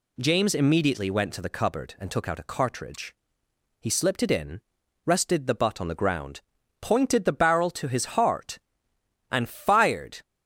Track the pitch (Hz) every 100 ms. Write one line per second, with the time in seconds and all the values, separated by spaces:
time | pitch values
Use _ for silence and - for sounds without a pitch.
0 | _ - 127 175 202 143 139 160 147 120
1 | 98 101 101 - 87 - 104 78 65 -
2 | 95 117 98 82 - - 127 - 62 73
3 | - _ _ _ _ _ _ _ 117 -
4 | 180 196 233 107 73 85 _ _ _ _
5 | - 180 - 170 127 120 113 - 87 80
6 | 98 85 69 69 _ _ _ _ - 233
7 | 269 240 185 143 165 165 175 - 139 123
8 | - - 226 87 - - _ _ _ _
9 | _ _ _ 123 120 - - 208 202 92
10 | 69 - _ _